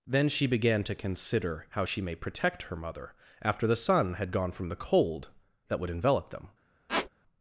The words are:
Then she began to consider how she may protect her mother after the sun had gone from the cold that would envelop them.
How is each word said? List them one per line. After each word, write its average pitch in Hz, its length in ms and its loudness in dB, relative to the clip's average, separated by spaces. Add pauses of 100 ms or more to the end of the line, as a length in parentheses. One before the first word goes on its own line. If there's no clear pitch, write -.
Then 139 240 4
she 139 180 2
began 113 380 4
to 101 100 -4
consider 90 760 -2
how 98 140 -2
she 95 180 -2
may 87 140 -4
protect - 480 -4
her 87 120 -8
mother 82 380 -10 (280)
after 107 260 0
the 113 80 6
sun 117 380 2
had 92 180 -4
gone 92 200 0
from 87 180 -6
the 82 60 -4
cold 82 540 2 (380)
that 95 120 -2
would 87 100 -4
envelop 90 400 0
them. - 200 -12 (920)